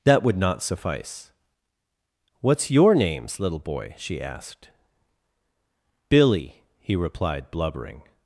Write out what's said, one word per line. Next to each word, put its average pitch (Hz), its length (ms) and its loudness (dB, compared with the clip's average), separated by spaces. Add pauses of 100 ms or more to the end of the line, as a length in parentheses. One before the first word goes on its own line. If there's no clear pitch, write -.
That 139 200 4
would 110 140 2
not 92 260 0
suffice. - 680 -8 (1080)
"What's 139 320 0
your 180 240 6
names, 78 440 -2
little 87 200 -2
boy?" 67 380 -8
she - 240 -8
asked. - 480 -14 (1400)
"Billy," 127 540 2 (160)
he - 160 -2
replied, 80 560 -4
blubbering. 69 520 -6 (220)